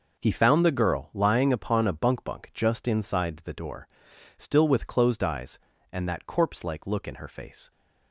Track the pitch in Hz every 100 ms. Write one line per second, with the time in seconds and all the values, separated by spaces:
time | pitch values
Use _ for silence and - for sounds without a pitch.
0 | _ _ 113 - 113 151 170 127 104 69
1 | - 101 101 117 139 123 - 113 110 80
2 | 120 127 - 52 - - 110 117 - 110
3 | 104 92 85 80 - - 80 58 - _
4 | _ - - _ - 143 156 127 - -
5 | 123 117 87 69 64 - _ _ _ 92
6 | 90 85 - - 165 - 87 78 - 104
7 | - 71 76 - 57 - - _ _ _
8 | _